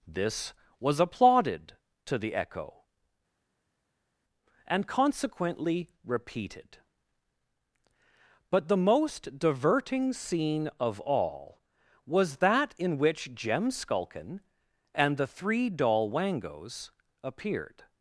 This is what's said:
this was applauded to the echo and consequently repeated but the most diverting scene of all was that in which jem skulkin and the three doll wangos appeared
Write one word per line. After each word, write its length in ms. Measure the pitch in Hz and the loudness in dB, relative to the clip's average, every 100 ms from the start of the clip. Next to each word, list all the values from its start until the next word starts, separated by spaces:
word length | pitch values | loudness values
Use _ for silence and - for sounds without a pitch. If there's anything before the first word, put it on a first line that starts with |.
| - | -10
this 460 | 85 104 - - - _ _ | -4 -4 -4 -10 -14 _ _
was 200 | 131 147 | -2 0
applauded 760 | 175 - 247 247 165 80 78 - _ _ | -2 6 6 6 2 -6 -10 -20 _ _
to 120 | - 127 | -6 -4
the 160 | 110 | -2
echo 520 | 98 87 90 76 - _ _ _ _ _ _ _ _ _ _ _ _ _ _ _ _ _ _ - | -4 -4 -8 -12 -16 _ _ _ _ _ _ _ _ _ _ _ _ _ _ _ _ _ _ -4
and 200 | 185 196 | -2 0
consequently 1040 | - 277 - 254 - 175 - 170 170 165 _ | 2 2 2 -6 -2 -4 -2 -2 -2 -6 _
repeated 760 | - 120 - 120 95 - - - _ _ _ _ _ _ _ _ _ _ _ _ _ _ _ _ _ | -4 -4 -4 -8 -8 -10 -20 -20 _ _ _ _ _ _ _ _ _ _ _ _ _ _ _ _ _
but 180 | 190 156 | 0 4
the 100 | 196 | 4
most 600 | 185 262 311 - - 139 | 6 4 4 -4 -14 0
diverting 760 | 165 135 147 262 - 262 262 | 0 4 4 2 0 -2 -2
scene 580 | 240 - 170 156 156 151 - | -4 -4 -2 0 -2 -4 -2
of 220 | 120 101 | -4 -2
all 600 | - 135 85 71 69 - _ _ _ _ - | -2 0 0 -4 -16 -20 _ _ _ _ -2
was 320 | 175 185 139 | 0 0 2
that 360 | 185 240 294 - | 2 4 0 -2
in 200 | 180 147 | -2 2
which 360 | 147 160 135 | 2 2 -10
jem 360 | 123 113 123 240 | -6 -2 0 0
skulkin 720 | 254 - 101 87 80 85 190 _ _ _ _ _ | -4 -2 -2 -2 -10 -12 -14 _ _ _ _ _
and 240 | - 147 143 | 2 2 2
the 100 | 139 | -2
three 420 | - 190 226 247 | -2 -2 0 -2
doll 400 | 160 123 110 107 | 0 2 2 2
wangos 800 | 131 196 160 87 73 101 - - _ _ _ | -2 -2 -4 -6 -12 -14 -14 -16 _ _ _
appeared 600 | 131 - - 131 76 - - _ | -12 -8 -6 -6 -6 -16 -20 _